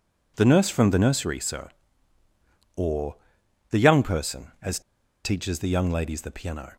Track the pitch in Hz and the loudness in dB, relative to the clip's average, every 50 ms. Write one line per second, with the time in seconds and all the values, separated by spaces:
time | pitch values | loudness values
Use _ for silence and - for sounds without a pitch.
0 | _ _ _ _ _ _ _ - 107 117 147 185 196 - - - 117 101 90 90 | _ _ _ _ _ _ _ 2 4 6 6 4 4 0 0 2 2 4 4 4
1 | 101 131 139 - - 85 69 65 - - - 67 - - _ _ _ _ _ _ | 2 2 0 -2 -4 -6 -6 -6 -8 -10 -10 -10 -12 -16 _ _ _ _ _ _
2 | _ _ _ _ _ _ _ _ _ _ _ _ _ _ _ - 90 82 76 76 | _ _ _ _ _ _ _ _ _ _ _ _ _ _ _ -4 -4 -4 -2 -4
3 | 73 73 - _ _ _ _ _ _ _ _ _ _ _ - 107 110 151 160 147 | -6 -8 -10 _ _ _ _ _ _ _ _ _ _ _ 0 4 6 6 6 6
4 | 117 - 95 78 71 - - 65 62 - _ _ - 95 90 - _ _ _ _ | 2 0 -2 -4 -4 -6 -10 -12 -16 -20 _ _ -8 -8 -8 -8 _ _ _ _
5 | _ _ _ _ _ - 104 87 - 98 87 - - 92 90 90 92 90 85 82 | _ _ _ _ _ -4 -4 -4 -2 -6 -4 -4 -2 0 0 0 0 0 0 -2
6 | 80 80 78 76 - - - - - 87 80 73 67 - - | -2 -4 -6 -8 -10 -12 -14 -10 -10 -10 -10 -10 -12 -16 -18